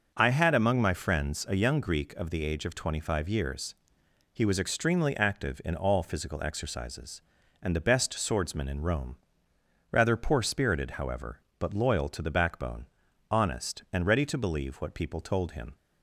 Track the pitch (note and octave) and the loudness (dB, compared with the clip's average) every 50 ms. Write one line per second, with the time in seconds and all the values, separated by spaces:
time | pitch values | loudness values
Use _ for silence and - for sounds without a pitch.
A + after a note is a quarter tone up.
0 | _ _ _ - A2 A#2+ B2+ D3 E3+ E3 D3+ A#2+ A2 A2+ B2+ B2+ A2+ F#2+ F2+ - | _ _ _ 2 4 4 4 4 4 4 6 6 4 4 4 4 4 2 2 0
1 | - - F2+ D2+ C#2+ C#2+ D2 - - - G2 F#2+ G#2 B2+ D3+ D3+ - - E2 D2 | 0 0 2 2 2 -2 -4 -6 -4 -2 0 2 2 2 2 0 0 0 0 0
2 | C#2+ - - - F2 D#2+ F2 D#2+ D2+ D2+ D#2 D#2 - F2+ - - - E2 D#2 D2+ | 0 -4 -8 -8 -6 -4 -4 -2 -2 -2 -4 -4 -6 -8 -8 -4 -4 -4 -4 -2
3 | - - D#2 D#2 D#2 F#2 G#2+ A2 E2 C2 C2+ - - - - _ _ _ _ _ | -2 -2 -2 -2 -2 -2 -2 -2 -2 -2 -4 -8 -10 -12 -14 _ _ _ _ _
4 | _ _ _ _ _ _ _ - A2+ G#2 F#2+ F#2+ F2+ - - - - E3 F3 - | _ _ _ _ _ _ _ 0 2 2 2 2 0 -2 -4 -2 0 2 2 2
5 | C#3+ C#3+ - - G#2 G2+ G2+ - - C#2 C2+ - - D#2+ E2+ - - G2 G2+ F#2 | 2 0 2 2 0 0 0 -2 -4 -6 -6 -4 -4 -4 -4 0 2 2 2 2
6 | E2 - - D#2 - - D2 D2+ D2 D2+ - - - D2+ - B1+ A#1+ A#1+ - - | 0 -2 -6 -6 -6 -6 -6 -4 -4 -6 -6 -6 -8 -8 -8 -8 -8 -10 -12 -12
7 | A#1+ - - - _ _ _ _ _ _ _ _ - F#2 E2+ D#2+ D2 A2+ B2 C3 | -14 -16 -16 -18 _ _ _ _ _ _ _ _ -2 0 0 2 4 4 4 4
8 | - - - - - - A#2 G#2 F2+ - - D#2+ C#2+ C#2 C#2 C#2+ D2+ F2 E2+ D2 | 4 -2 -4 -6 -2 0 0 0 0 0 -2 -4 -4 -4 -4 -2 0 0 0 0
9 | C2 B1 B1 - _ _ _ _ _ _ _ _ _ _ _ _ _ _ - A#2 | -2 -8 -12 -16 _ _ _ _ _ _ _ _ _ _ _ _ _ _ 4 4
10 | A#2 A2+ A#2 A2+ - - D#3 C3 A2 - - - C3+ A#2 F2 C#2+ C2+ - - - | 6 6 4 2 2 2 2 2 2 0 0 0 2 2 2 2 0 -4 -4 -6
11 | D2 C2 B1 A#1 - A#1 A#1+ _ _ _ _ _ F2 E2 - G2+ A#2 C3 A2+ D#2+ | -4 -4 -4 -6 -8 -12 -12 _ _ _ _ _ -4 -2 0 2 2 4 4 2
12 | C#2+ D2 - - D#2 D#2+ C#2+ F2 E2+ E2+ - - C2 A#1+ A#1 A1+ B1 _ _ _ | 2 -2 -4 -4 -6 0 2 2 2 2 0 -6 -8 -8 -8 -10 -12 _ _ _
13 | _ _ _ _ _ _ G#2+ A2 G#2+ F2 B1 A#1 - - - - - _ - F#2 | _ _ _ _ _ _ 2 2 2 2 0 -4 -8 -10 -10 -12 -12 _ -2 0
14 | E2+ F#2 A2 C3 D3 C#3+ - C#3 A2 F#2 D#2+ D2 C#2 C2+ C2 - - C#2+ - - | 4 4 4 4 2 0 -2 -2 -2 -2 -2 -2 -4 -4 -6 -8 -8 -8 -4 -6
15 | F2 D2 D2+ D#2+ - - G2+ F#2+ F2+ F2 - - A#1 - - _ _ _ _ _ | -6 -4 -4 -10 -4 -2 -2 -2 -2 -4 -6 -10 -12 -12 -14 _ _ _ _ _